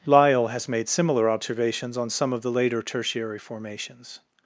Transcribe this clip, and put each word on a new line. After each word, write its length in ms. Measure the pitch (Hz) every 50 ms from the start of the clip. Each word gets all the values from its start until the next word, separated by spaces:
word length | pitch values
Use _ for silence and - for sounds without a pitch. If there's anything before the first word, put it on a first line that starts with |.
| _
Lyell 400 | 143 143 143 143 143 135 123 117
has 200 | 110 120 123 -
made 220 | - 120 113 113 -
similar 400 | - - 175 165 143 120 110 110
observations 640 | 110 110 - - 120 113 117 117 113 - 123 123 120
on 140 | 123 120 113
some 240 | - - 143 131 127
of 80 | 117
the 80 | 110 123
later 320 | 120 123 123 123 117 113
tertiary 560 | 107 - - 123 113 - - 120 113 110 107
formations. 840 | 104 - - 117 110 110 107 104 104 - - 127 123 120 - - - _ _ _ _ _